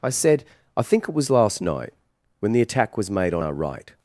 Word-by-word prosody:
I 130 - 0
said:" 150 +3 +4 0.3
I - - +3
think 215 - +2
it - - -6
was 150 -3 0
last 115 -7 +4
night, 75 -9 -4 0.5
when 105 +2 0
the 120 - +5
attack 120 - 0
was 100 -3 -3
made 90 -3 0
on 85 -1 -1
our 75 -3 -3
right." 70 -3 -7
105 Hz, 235 wpm, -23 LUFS, 85-130 Hz, 0.5 s, the